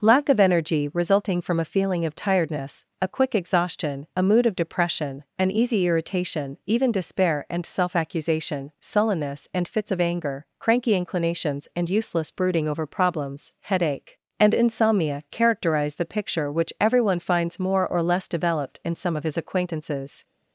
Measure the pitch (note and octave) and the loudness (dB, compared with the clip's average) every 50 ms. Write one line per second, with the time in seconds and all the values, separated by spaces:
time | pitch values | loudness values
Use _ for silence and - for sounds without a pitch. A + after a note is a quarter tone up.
0 | G#3+ G#3+ A#3+ C#4+ C#4+ - C4 G3+ G3 F#3 F3+ E3+ D#3 - E3 D3+ D3 D3 - E3+ | 6 6 4 4 4 2 4 6 6 6 4 2 2 0 0 0 0 0 -2 -2
1 | E3+ - G3 G#3 - - F3+ F3+ - - F3 E3 D#3+ - - G3 G3 G3 F#3 E3+ | 2 2 2 2 2 0 -2 -2 -2 -2 -2 -2 -2 0 0 0 0 0 0 -2
2 | E3 D#3 - - - G#3 F#3+ F#3 E3 D3 D#3 D3 C3+ C3+ - - - _ _ _ | -2 -4 -4 -4 -2 0 2 2 0 0 -4 -6 -4 -6 -8 -8 -10 _ _ _
3 | F#3 F#3 - - C4 C4 - F#3+ F3 - - F3 F3 E3+ - - - D3 C#3 C#3 | -6 -4 0 0 0 2 2 -2 0 2 0 0 0 0 -4 -4 -4 -4 -4 -6
4 | D3 _ _ F#3 F#3 F#3+ G#3+ A#3 A#3+ A#3 F#3 - E3 _ - - E3+ E3+ - - | -10 _ _ 0 2 4 4 4 4 2 0 0 -4 _ 0 -2 -2 0 0 -4
5 | D#3 C#3 C3+ C#3 - _ _ - F#3+ F#3 F#3 G#3+ A#3+ A#3+ B3 G3+ F3+ F3 E3+ E3 | -4 -4 -6 -10 -14 _ _ -2 0 0 2 0 0 2 2 0 2 2 2 0
6 | D#3+ - - F3+ F3 - - D#3 C#3+ C#3 C#3 _ _ - A3 A#3+ C4 B3+ G3 F#3+ | 0 -2 -2 -2 -2 -2 -2 -4 -4 -6 -8 _ _ 0 0 2 2 2 0 0
7 | F3 - - - F#3+ E3+ D#3 D3 - _ - F3 E3 - - - F3+ F3+ - F3 | -2 -2 0 0 2 2 2 -2 -4 _ -6 -6 -4 -4 -2 -2 -2 0 0 -2
8 | D#3+ _ - E3 D3+ - D#3+ D#3+ - - D3+ C#3 C#3 D3 _ _ - - - G#3 | -2 _ -4 -4 0 0 -2 0 -2 -4 -4 -6 -6 -10 _ _ -8 -2 0 0
9 | A3 A3+ G3 D#3+ D3+ C#3 C#3+ - - - - F#3 F3 - - A3 G3+ - F#3+ E3+ | 2 2 0 -2 -2 -4 -4 -6 -8 -4 -2 -4 -4 -2 -2 -4 -2 -2 0 0
10 | F3 E3+ F3 F3 - D3 C3+ C#3+ - _ _ _ - - A#3 B3 - B3 G3+ F#3 | 0 0 0 -2 -4 -4 -6 -6 -12 _ _ _ 0 2 2 2 2 2 0 0
11 | F3+ - - F3 E3+ E3 E3+ - - D#3 C#3 C#3+ - - _ F3 F3 E3 F#3 G#3+ | 0 -2 -2 -2 0 0 -2 0 -2 -2 -4 -4 -8 -8 _ -4 -2 0 0 -2
12 | A3+ - - E3+ D#3 - _ - F#3 F#3 F3 E3 D3+ D3+ D3 E3 D#3 - - - | -2 0 -2 -2 -2 -2 _ -2 -2 0 0 0 0 -2 -2 -4 -6 -6 -2 0
13 | F#3 F3+ F3 D#3+ C#3+ C#3 C#3 C#3+ - - _ _ _ - G3+ F3+ F3+ D#3 C#3 - | 0 0 0 -2 -6 -6 -6 -8 -10 -12 _ _ _ -2 0 0 0 0 -2 -4
14 | _ - - _ _ _ _ _ G#3+ G#3+ G3 - A#3 A#3 - - A3+ A3 A3 G3 | _ -20 -20 _ _ _ _ _ 4 4 6 4 2 2 2 2 2 2 4 2
15 | E3 D3+ C#3 C#3+ - _ - - A#3 A#3 A3 _ - E3+ D#3 D3+ D3 D3 - - | 2 0 -2 -6 -8 _ -2 2 2 2 2 _ 0 0 2 2 0 -2 -2 -4
16 | E3+ - - G#3+ G3+ - - E3 D3 C#3+ D3 E3 E3 - - _ G3+ A3 A#3+ B3 | -6 -4 -2 -6 -4 -2 -2 -2 -2 0 0 0 -2 -2 0 _ 0 4 4 4
17 | A#3 G#3 F#3 F3 - - F3+ E3+ E3+ E3+ - - F3+ F#3 F#3+ F#3+ F#3 - - F3 | 4 4 0 0 0 0 0 2 2 -2 -2 -2 -2 0 2 0 0 0 0 0
18 | E3 F3 F3 F#3 - - - D#3+ F3 E3+ E3 D#3 C#3+ - _ - _ E3 E3 - | 2 2 0 0 0 -4 -4 -2 0 0 0 0 -4 -6 _ -8 _ -6 -6 -2
19 | - F3+ E3 D3+ C#3+ D#3+ D3 E3+ - - - F#3 F3+ F3 E3+ D#3 - - D3 C#3 | -2 -2 -2 0 -2 -2 -4 -4 -6 -2 -4 -4 -2 -2 -4 -6 -4 -4 -6 -6
20 | C3+ C3+ - - - _ _ _ _ _ | -6 -8 -10 -10 -12 _ _ _ _ _